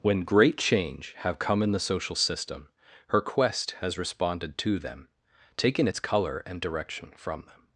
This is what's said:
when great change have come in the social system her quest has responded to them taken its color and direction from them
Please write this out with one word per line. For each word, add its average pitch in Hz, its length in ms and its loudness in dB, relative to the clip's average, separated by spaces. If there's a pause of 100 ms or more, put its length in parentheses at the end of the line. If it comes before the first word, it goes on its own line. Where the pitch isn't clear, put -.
when 101 220 2
great 107 340 6
change 76 600 -2
have - 200 -4
come 104 240 2
in 104 100 2
the 98 80 0
social - 360 -4
system 76 520 -4 (400)
her 107 120 4
quest - 640 0
has 90 160 -4
responded 87 600 -4
to 104 200 0
them - 320 -10 (460)
taken 131 320 2
its 92 120 -2
color 90 460 0
and 90 160 -8
direction - 560 -6
from 78 300 -8
them - 100 -20 (180)